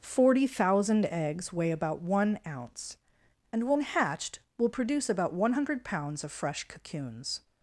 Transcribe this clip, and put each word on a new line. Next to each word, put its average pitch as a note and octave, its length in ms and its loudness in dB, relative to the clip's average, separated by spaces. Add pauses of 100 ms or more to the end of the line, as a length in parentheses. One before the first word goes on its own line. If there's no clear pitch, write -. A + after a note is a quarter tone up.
Forty C4 460 6
thousand G3+ 580 2
eggs D3+ 480 -4
weigh E3+ 160 0
about D#3+ 320 -2
one G3+ 460 0
ounce, B2+ 500 -12 (540)
and A#3 180 0
when C#4+ 120 4
hatched A#3 580 -2 (180)
will A#3 120 4
produce C4 420 0
about F3+ 200 0
one G3+ 220 2
hundred C4+ 320 0
pounds D3 400 -4
of D3 80 -8
fresh - 380 -4
cocoons. C3 720 -8 (220)